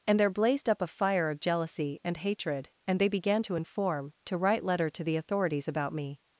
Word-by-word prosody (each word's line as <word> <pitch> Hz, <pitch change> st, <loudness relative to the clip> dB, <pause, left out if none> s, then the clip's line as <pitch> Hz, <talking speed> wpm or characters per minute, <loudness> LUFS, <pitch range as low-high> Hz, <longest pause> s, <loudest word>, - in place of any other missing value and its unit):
And 210 Hz, 0 st, +6 dB
there 205 Hz, -1 st, +6 dB
blazed 230 Hz, +8 st, +2 dB
up 215 Hz, -3 st, +3 dB
a 180 Hz, -, 0 dB
fire 185 Hz, -2 st, +1 dB
of 150 Hz, -1 st, -5 dB
jealousy 165 Hz, -3 st, -1 dB
and 175 Hz, -1 st, -2 dB
hatred, 160 Hz, -7 st, -3 dB, 0.2 s
and 185 Hz, 0 st, +2 dB
they 200 Hz, 0 st, +5 dB
began 205 Hz, +2 st, +2 dB
to 190 Hz, -5 st, -2 dB
inform, 165 Hz, -4 st, -2 dB
to 180 Hz, -, -1 dB
write 195 Hz, +5 st, +3 dB
letter 180 Hz, -4 st, +1 dB
to 165 Hz, +3 st, -6 dB
the 160 Hz, 0 st, +1 dB
authorities 160 Hz, -3 st, -1 dB
about 145 Hz, -2 st, -2 dB
me. 140 Hz, -2 st, -6 dB
175 Hz, 215 wpm, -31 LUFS, 155-200 Hz, 0.2 s, And